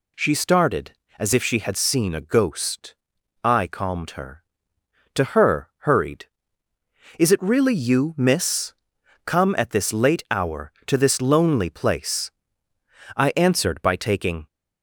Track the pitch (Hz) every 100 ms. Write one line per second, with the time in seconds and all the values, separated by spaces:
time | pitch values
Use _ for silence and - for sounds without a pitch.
0 | _ - - 151 - 180 160 78 69 _
1 | _ - 104 120 - 117 - 95 - 135
2 | 98 80 78 117 92 - - - - _
3 | _ _ _ _ 117 120 90 - 95 87
4 | 80 - 67 73 _ _ _ _ _ _
5 | _ - 135 220 170 76 - _ - 123
6 | 73 71 - _ _ _ _ _ _ _
7 | - - 165 196 185 254 262 208 120 127
8 | 151 156 127 151 - - - _ _ _
9 | _ _ - 165 190 - 117 107 - 110
10 | 127 170 - 101 87 76 76 _ - 131
11 | 135 - 127 151 170 135 90 - 117 76
12 | - - - _ _ _ _ _ _ _
13 | - - 139 - 175 180 92 78 95 90
14 | - 98 95 82 76 _ _ _